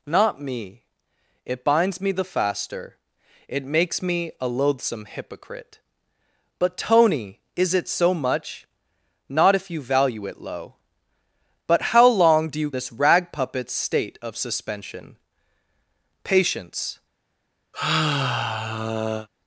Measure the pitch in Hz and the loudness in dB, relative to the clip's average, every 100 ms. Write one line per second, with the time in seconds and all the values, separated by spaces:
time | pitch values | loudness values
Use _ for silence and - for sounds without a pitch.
0 | - 170 220 - 143 123 98 113 _ _ | 2 2 2 0 -6 -6 -8 -14 _ _
1 | _ _ _ _ - 127 - 151 190 185 | _ _ _ _ -8 -2 2 2 2 -2
2 | 196 180 185 - 104 101 - 95 92 _ | -2 -2 -2 0 -2 -2 -8 -10 -10 _
3 | _ _ _ _ - 139 135 156 170 - | _ _ _ _ -8 -8 -2 0 0 -2
4 | 180 175 170 _ 127 123 143 131 - 110 | -4 -4 -6 _ -4 0 0 0 -6 -8
5 | 104 - - 98 - 104 - - _ _ | -10 -12 -12 -16 -12 -14 -14 -20 _ _
6 | _ _ _ _ _ _ 180 - - 226 | _ _ _ _ _ _ -2 -2 4 6
7 | 226 147 101 - _ - 180 180 - - | 6 2 -6 -16 _ -4 0 0 -2 0
8 | 175 175 131 151 - - _ _ _ _ | 0 2 -2 -2 -6 -16 _ _ _ _
9 | _ _ _ 139 180 196 - 165 123 131 | _ _ _ 2 4 4 -2 -10 0 2
10 | 139 110 98 - 98 87 87 _ _ _ | 2 0 -8 -8 -8 -8 -10 _ _ _
11 | _ _ _ _ _ _ - 170 - 233 | _ _ _ _ _ _ 0 0 4 6
12 | 247 214 165 156 160 151 151 131 - 117 | 6 6 6 4 2 -4 -4 -4 -8 0
13 | 143 175 175 147 127 131 120 - - 151 | 4 4 2 -6 -4 -4 -6 -8 -2 -2
14 | 107 - 117 - 123 - - 104 - 92 | -2 -8 -10 -8 -6 -6 -6 -8 -10 -14
15 | 92 - _ _ _ _ _ _ _ _ | -14 -20 _ _ _ _ _ _ _ _
16 | _ _ - 190 185 110 90 - - - | _ _ 2 2 2 -4 -8 -10 -10 -12
17 | _ _ _ _ _ _ _ - 151 160 | _ _ _ _ _ _ _ -6 -2 0
18 | 156 143 131 120 113 110 110 110 113 113 | 0 0 -2 -2 -4 -6 -6 -6 -4 -2
19 | 110 110 107 _ | -2 -4 -8 _